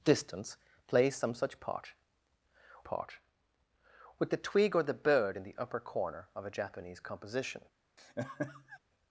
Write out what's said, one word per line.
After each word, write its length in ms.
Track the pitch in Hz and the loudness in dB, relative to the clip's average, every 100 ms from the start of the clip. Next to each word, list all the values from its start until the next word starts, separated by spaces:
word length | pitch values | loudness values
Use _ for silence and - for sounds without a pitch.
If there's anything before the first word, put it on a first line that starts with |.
Distance 540 | - 143 - 87 110 - _ _ - | 6 4 2 -10 -10 -14 _ _ 2
plays 280 | 127 135 | 6 6
some 200 | 135 117 | 2 -2
such 240 | 120 135 - | 0 -4 -4
part 340 | - - - _ _ _ _ _ _ _ - - | -6 -6 -8 _ _ _ _ _ _ _ -20 -20
part 360 | - - - - _ _ _ _ _ _ _ - - _ | -8 -6 -6 -14 _ _ _ _ _ _ _ -20 -20 _
with 120 | 160 | -2
the 60 | 156 | -2
twig 380 | - 196 208 | 0 4 4
or 80 | 175 | 4
the 100 | 143 | 0
bird 440 | 123 151 139 101 95 | 0 4 6 4 -2
in 80 | |
the 100 | 98 - | -8 -8
upper 200 | 117 117 | -6 -6
corner 480 | - 117 87 76 - - | -4 -4 -4 -6 -12 -10
of 80 | |
a 60 | 101 | -8
Japanese 500 | 104 98 - 90 90 | -4 -6 -6 -12 -14
composition. 640 | - 101 104 123 - - - _ _ - - - 370 1077 147 - _ 807 _ _ _ | -12 -12 -6 -4 -4 -10 -16 _ _ -20 -12 -8 -8 -6 -8 -8 _ -20 _ _ _